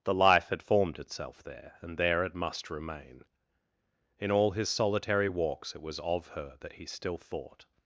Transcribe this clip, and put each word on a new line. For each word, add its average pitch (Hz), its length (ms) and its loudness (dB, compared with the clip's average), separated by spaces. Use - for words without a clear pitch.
The 95 120 2
life 92 340 8
had 90 140 -4
formed 98 340 2
itself - 460 -10
there, 67 380 -14
and 85 160 -8
there 87 280 2
it 87 80 -8
must 87 380 -6
remain. 76 520 -10
In 101 140 -2
all 104 200 6
his 104 180 -2
solitary 101 600 0
walks 85 460 -2
it 73 60 -10
was 78 180 -8
of 85 300 -2
her 71 320 -10
that - 120 -12
he 82 140 -16
still - 300 -6
thought. - 480 -12